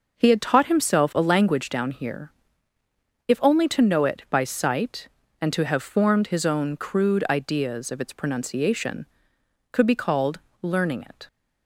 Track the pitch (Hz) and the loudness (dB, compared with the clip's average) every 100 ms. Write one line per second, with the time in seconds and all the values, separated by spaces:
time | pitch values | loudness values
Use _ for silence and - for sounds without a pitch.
0 | _ _ 233 220 - 254 285 330 - 165 | _ _ 4 4 4 2 4 0 2 2
1 | 147 - 165 180 202 143 - 127 127 139 | 2 0 2 2 2 0 -4 -6 -6 -6
2 | 123 98 147 _ _ _ _ _ _ _ | -10 -10 -14 _ _ _ _ _ _ _
3 | _ _ - 233 277 311 330 - 226 165 | _ _ -2 2 4 4 2 2 4 4
4 | 143 - - 139 131 - 143 127 233 - | 0 -2 -2 -2 0 -2 -2 -2 -4 -10
5 | - _ _ _ 156 160 151 143 - 208 | -20 _ _ _ -4 -2 -2 -2 -2 0
6 | 208 208 208 175 160 151 147 147 - 196 | 2 2 0 -2 0 0 -2 -6 -4 0
7 | 196 196 - 143 139 151 131 120 123 131 | 0 0 0 -4 -2 -4 -2 -6 -8 -8
8 | 127 - 147 127 - 127 156 226 - - | -10 -6 -4 -4 -6 -2 -2 -2 -6 -10
9 | - _ _ _ _ _ _ - 233 247 | -14 _ _ _ _ _ _ 0 2 2
10 | - 143 135 160 _ _ 175 185 175 123 | 0 0 0 -4 _ _ -4 0 -2 -4
11 | - - - _ _ _ | -10 -20 -20 _ _ _